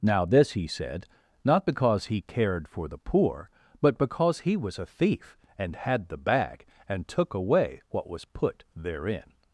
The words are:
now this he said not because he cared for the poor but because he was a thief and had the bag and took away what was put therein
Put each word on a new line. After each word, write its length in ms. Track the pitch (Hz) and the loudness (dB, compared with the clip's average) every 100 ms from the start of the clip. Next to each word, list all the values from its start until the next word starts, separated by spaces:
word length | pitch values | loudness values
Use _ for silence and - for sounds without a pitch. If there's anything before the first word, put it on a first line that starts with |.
now 240 | 107 101 | 4 2
this 280 | 87 131 147 | 6 6 6
he 140 | 104 82 | 0 -6
said 380 | - 64 80 - _ _ _ | -6 -8 -8 -12 _ _ _
not 240 | 131 175 - | 2 2 2
because 400 | 143 123 101 - | 2 2 2 0
he 160 | 110 | -6
cared 460 | - - 104 87 76 | -4 -2 0 0 -6
for 200 | - 78 | -8 -8
the 100 | - | -10
poor 520 | - 185 131 67 - _ _ _ | -2 2 2 -2 -16 _ _ _
but 160 | 147 117 | 0 2
because 420 | 135 - 170 160 | -2 2 0 0
he 160 | 175 208 | -2 -2
was 220 | 101 95 | -4 -8
a 80 | 90 | -12
thief 520 | - 190 - - - _ - | 0 0 0 -6 -20 _ -6
and 180 | 90 78 | -6 -4
had 320 | - 127 90 | -2 -4 -4
the 100 | 73 | -6
bag 480 | 71 131 76 - - _ - | 0 0 0 -8 -20 _ -6
and 200 | 95 82 | -6 -2
took 260 | - 175 | -2 -2
away 480 | 98 92 170 98 65 _ | -2 2 2 2 -4 _
what 200 | 101 - | -6 -6
was 140 | 85 - | -12 -12
put 380 | - 139 - - - | -4 -4 -4 -20 -10
therein 580 | 85 78 87 95 - _ _ | -8 -4 -4 -4 -8 _ _